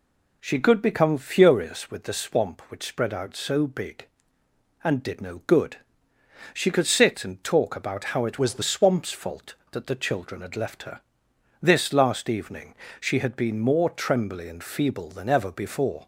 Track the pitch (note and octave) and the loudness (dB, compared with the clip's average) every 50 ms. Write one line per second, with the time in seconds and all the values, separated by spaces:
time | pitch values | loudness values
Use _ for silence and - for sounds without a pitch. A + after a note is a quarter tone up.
0 | _ _ _ _ _ _ _ _ - - F#3 C3+ - A#3 A#3 G3+ G#3+ A3 - - | _ _ _ _ _ _ _ _ -4 -2 -2 4 6 6 6 6 4 -2 2 4
1 | D#3+ D#3 D#3 C3+ - - - - F#3 F3 C3+ G2+ E2+ D2+ - - - - A2 F#2 | 2 4 2 -2 -4 -2 6 8 8 10 8 6 0 -6 -10 -12 -12 -12 -14 -10
2 | - - G2+ - - - - B2 G#2+ F2 E2 - - _ - - - - - - | -8 -8 -6 -6 -8 -2 0 0 0 0 -4 -14 -18 _ -16 -12 -12 -12 -4 -4
3 | B2+ G#2 G#2 F#2 F#2 G2+ - - - - C#3 D3 D3+ C3+ C3 - G2+ D#2 - - | -4 -2 -2 -6 -8 -10 -10 -12 -6 -2 0 0 0 -2 -4 -8 -10 -10 -12 -18
4 | - _ _ _ _ _ _ _ _ _ _ _ _ _ _ _ - E3+ D3 C3 | -20 _ _ _ _ _ _ _ _ _ _ _ _ _ _ _ -2 -2 -2 -2
5 | - - F2 - G2 F2+ E2+ F2 _ - F3 D3 F2 - - - _ _ _ _ | -2 -8 -10 -8 -10 -12 -12 -12 _ 2 4 4 4 0 -10 -20 _ _ _ _
6 | _ _ _ _ _ _ _ - - - - - - F#3 F3 F3+ E3 - - - | _ _ _ _ _ _ _ -20 -20 -16 -10 -4 -4 0 0 0 0 0 4 4
7 | B3 G3 - - - F#2+ F#2 - _ - F3+ D#3+ A2+ - - F#2+ F#2 G#2 G2 G2+ | 4 4 4 -2 -10 -10 -10 -10 _ 2 2 2 2 2 -6 -8 -6 -6 -6 -6
8 | - - - C#3 A#2+ A2+ A2 - C3+ A#2+ A#2 - G#2+ - - - G3+ F#3+ F#3 F3 | -8 -4 -2 0 0 0 0 0 -2 -2 0 -2 -4 -4 2 4 4 4 4 2
9 | - - - - - - - - _ - - _ _ _ - B2 - - C3 C3 | -2 -6 -12 -8 -8 -10 -10 -10 _ -20 -20 _ _ _ -12 -10 -6 -6 -6 -4
10 | - - A2+ F#2 F2 - - F2 F2+ F2+ - G#2+ A2 G2+ - _ - - - - | -2 -4 -4 -4 -6 -10 -14 -12 -12 -10 -6 -6 -6 -6 -8 _ -16 -16 -16 -16
11 | _ _ _ _ _ _ _ _ _ _ _ _ - D#3+ F3 C#3+ - - C#3 C#3 | _ _ _ _ _ _ _ _ _ _ _ _ 4 4 4 4 4 2 4 4
12 | C3+ B2+ G#2+ - - - A#2 G2+ - - F#2 D#2+ - - - _ - - - - | 4 4 2 -2 -4 -4 -4 -4 -6 -10 -14 -16 -16 -20 -20 _ -20 -20 -16 -10
13 | - - - B2+ C3 B2 A2 - A#2+ A2+ G#2+ A2 A2 B2+ D3 E3 F3 D#3+ - - | -4 -2 -2 0 -2 -2 -4 -2 -4 -2 -2 0 2 2 2 2 2 0 -2 -6
14 | - - C#3 B2 A2 F#2+ F#2 F2 E2+ E2+ E2+ E2+ - - - - D3 C3+ B2+ G2+ | -2 0 0 0 0 -2 -6 -10 -10 -12 -14 -14 -14 -10 -4 -2 0 0 -2 -4
15 | E2+ D#2 E2+ F#2+ F#2 A2+ C#3+ C3 A2 F#2 F2+ - G#2 F#2 - - C#3 A2+ D#2+ D2+ | -12 -12 -14 -10 0 2 2 2 2 -2 -8 -8 -8 -8 -4 -2 -2 -2 -4 -6
16 | - | -12